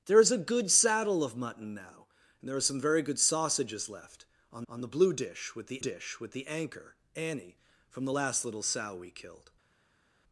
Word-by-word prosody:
There 210 +3 +8
is 225 +1 +9
a 250 - +2
good 235 -6 -1
saddle 215 -5 +6
of 125 -5 -6
mutton 115 -3 -9
now; 95 -3 -18 0.3
and - - -13
there 135 - -6
are 135 - -3
some 135 0 +2
very 155 +3 +3
good 145 -3 -5
sausages 140 -10 +2
left, 105 -2 -18 0.3
on 115 0 -12
on 120 +1 -12
the 125 - -8
blue 180 +8 +4
dish - - -8
with - - -13
the - - -10
dish - - -8
with - - -12
the 130 +1 -10
anchor, 155 0 -9 0.2
Annie, 145 - -8 0.3
from 130 - -9
the 135 - -3
last 135 -2 0
little 110 -3 -8
sow 105 -1 -2
we 90 0 -15
killed.' - - -19
135 Hz, 205 wpm, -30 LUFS, 115-160 Hz, 0.3 s, is